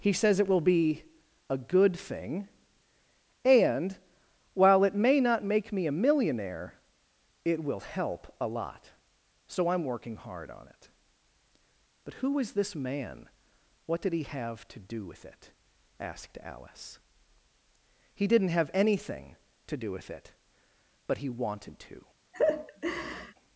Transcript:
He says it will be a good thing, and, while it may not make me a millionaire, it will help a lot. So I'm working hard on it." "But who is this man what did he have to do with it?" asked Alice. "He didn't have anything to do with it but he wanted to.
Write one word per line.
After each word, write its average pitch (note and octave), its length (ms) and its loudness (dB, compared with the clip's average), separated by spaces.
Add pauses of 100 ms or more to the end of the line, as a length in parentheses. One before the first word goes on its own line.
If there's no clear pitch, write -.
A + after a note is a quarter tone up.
He G3+ 100 4
says G3 280 4
it G3 100 2
will F#3+ 100 6
be E3 460 4 (420)
a C3+ 80 0
good F3+ 400 4
thing, C3 520 -8 (960)
and, F#3+ 520 4 (580)
while F#3+ 280 8
it G3 140 2
may B3+ 240 4
not A#3+ 240 0
make G3+ 280 0
me F#3+ 140 -2
a D3 60 0
millionaire, C#3+ 880 0 (640)
it E3 180 0
will B2+ 180 -4
help A#2 600 -6
a A#2+ 80 -2
lot. A2 420 -8 (560)
So F3 220 -2
I'm F3 160 0
working A#2+ 320 -6
hard F2 340 -12
on G#1+ 160 -16
it." - 240 -20 (1120)
"But C#3+ 100 -14
who C#4 260 -2
is A#3+ 140 -4
this G3 220 -2
man B2+ 540 -6 (560)
what E3 160 -2
did E3+ 140 -2
he D#3+ 80 -4
have A#2 460 -8
to - 100 -18
do G#2 260 -8
with - 220 -14
it?" - 260 -20 (480)
asked - 380 -12
Alice. - 600 -16 (1160)
"He G3+ 120 0
didn't G3 220 4
have E3 240 0
anything F#3 640 -2 (300)
to D3 100 -4
do A2+ 140 -6
with F#2 180 -10
it - 240 -14 (760)
but C3+ 80 0
he C3 120 -6
wanted A2 520 -6
to. - 240 -18 (1500)